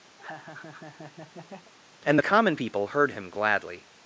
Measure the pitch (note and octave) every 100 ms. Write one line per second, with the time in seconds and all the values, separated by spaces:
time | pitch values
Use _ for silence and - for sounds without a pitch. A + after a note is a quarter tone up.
0 | - - - D#3 - D3+ E3 D3 D#3 -
1 | D3+ - D3+ E3+ E3 F#3+ - - - -
2 | D3+ D3+ - G#3 A3 D3 A#2 G2+ G2+ D3
3 | C#3+ G#2 F#2 G2 G#2+ G2+ E2 F2 - -